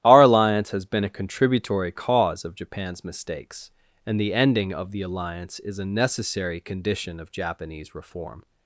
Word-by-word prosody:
Our 130 +4 +12
Alliance 110 -5 +6
has 95 -1 -4
been 105 +1 -1
a 100 - -2
contributory 100 -2 0
cause 120 +5 +1
of - - -10
Japan's 90 -3 -9
mistakes, - - -10 0.3
and 110 -1 -2
the 105 0 -1
ending 115 -6 +3
of 95 +1 -8
the 100 -1 -6
Alliance 90 -1 -8
is 105 -1 -10
a 100 - -6
necessary 100 -5 -1
condition 95 -2 -5
of 80 - -15
Japanese 80 -4 -8
reform. - - -13
100 Hz, 160 wpm, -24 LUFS, 90-110 Hz, 0.3 s, Our